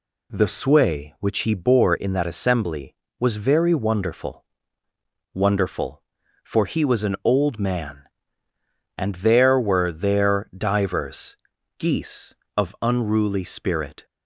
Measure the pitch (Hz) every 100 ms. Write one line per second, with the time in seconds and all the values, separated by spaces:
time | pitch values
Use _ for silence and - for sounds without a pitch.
0 | _ _ _ 101 104 - 131 151 110 76
1 | 71 _ 101 - 113 101 104 131 98 85
2 | 98 92 85 - 123 123 90 78 67 _
3 | _ _ 123 107 107 151 170 160 110 110
4 | 90 - 71 - _ _ _ _ _ _
5 | _ _ _ 95 98 98 90 - 69 -
6 | _ _ _ _ - 113 101 160 143 117
7 | 101 98 113 131 147 107 98 90 73 67
8 | _ _ _ _ _ _ _ _ _ -
9 | 95 95 104 117 131 131 107 92 90 80
10 | 101 101 101 101 104 95 104 104 98 87
11 | 69 - - - _ _ _ _ 170 113
12 | - - - - _ - 92 - 117 123
13 | 107 107 104 98 90 - 98 82 73 -
14 | _ _